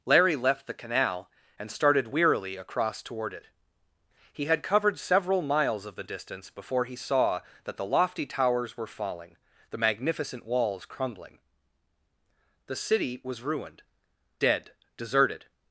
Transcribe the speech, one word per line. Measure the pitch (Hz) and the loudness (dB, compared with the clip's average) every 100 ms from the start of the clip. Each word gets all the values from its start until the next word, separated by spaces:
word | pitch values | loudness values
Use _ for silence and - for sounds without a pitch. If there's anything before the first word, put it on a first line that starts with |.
Larry | - 151 185 | 6 6 6
left | 147 127 135 - | 4 2 2 -4
the | |
canal | - 113 120 120 90 - _ _ _ | -12 -2 0 0 -2 -10 _ _ _
and | 107 | -12
started | - 147 143 117 | 2 4 4 2
wearily | 143 170 123 95 92 | 2 4 2 -2 -10
across | 92 127 110 - | -6 -2 -2 -4
toward | - 113 110 | -10 -6 -6
it. | 90 - _ _ _ _ _ _ _ _ | -8 -16 _ _ _ _ _ _ _ _
He | - | -8
had | 147 160 | -2 -2
covered | - 202 202 175 | 2 2 2 -2
several | - 185 185 190 | 2 2 4 0
miles | 147 147 139 110 | 2 2 2 0
of | 101 95 | -6 -10
the | |
distance | 95 95 - 95 - | -8 -8 -8 -12 -12
before | - - 127 | -16 -2 -2
he | 123 | -2
saw | 127 - 135 113 90 - - | -6 0 2 4 0 -6 -12
that | - - | -10 -6
the | |
lofty | 98 143 180 - | 0 2 2 -2
towers | 139 - 127 123 117 - | -6 2 2 2 -2 -8
were | 110 | -10
falling, | - 101 87 85 _ _ _ _ | -6 -6 -6 -12 _ _ _ _
the | 117 | -2
magnificent | 113 107 139 160 147 123 | 0 0 -2 -2 -6 -8
walls | 113 123 113 95 | -2 0 0 -2
crumbling. | - - 131 92 82 - _ _ _ _ _ _ _ _ _ _ _ _ - | -10 -6 -6 -6 -16 -20 _ _ _ _ _ _ _ _ _ _ _ _ -10
The | 131 | -8
city | - 220 139 127 | 0 0 0 -4
was | 127 117 | -8 -6
ruined, | 127 156 90 80 _ _ _ _ _ _ | -4 -4 -6 -14 _ _ _ _ _ _
dead, | 131 98 - _ _ - | 2 2 -2 _ _ -14
deserted! | 113 135 127 80 - _ _ | 0 4 4 0 -14 _ _